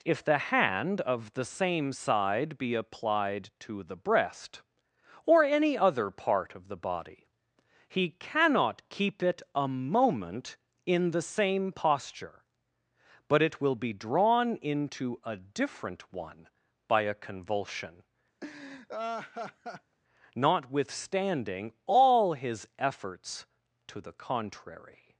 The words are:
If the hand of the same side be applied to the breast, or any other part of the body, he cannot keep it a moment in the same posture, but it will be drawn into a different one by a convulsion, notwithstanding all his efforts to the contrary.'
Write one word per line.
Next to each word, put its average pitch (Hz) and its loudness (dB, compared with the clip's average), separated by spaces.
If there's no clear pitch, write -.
If 156 0
the 151 4
hand 160 2
of 117 -4
the 127 -2
same 165 -2
side 117 0
be 120 -2
applied 104 -2
to 101 -10
the 90 -12
breast, - 0
or 320 8
any 294 2
other 123 4
part 95 0
of 92 -16
the 101 -8
body, 85 -6
he 185 0
cannot 233 2
keep 196 -2
it 180 0
a 143 0
moment 131 -2
in 175 2
the 170 0
same 196 0
posture, - -2
but 147 6
it 160 -2
will 139 0
be 113 -6
drawn 208 0
into 147 -4
a 113 -8
different 101 -8
one 82 -12
by 110 4
a 104 -2
convulsion, 95 -8
notwithstanding 135 -2
all 240 6
his 120 -6
efforts - -6
to - -12
the 85 -16
contrary.' - -10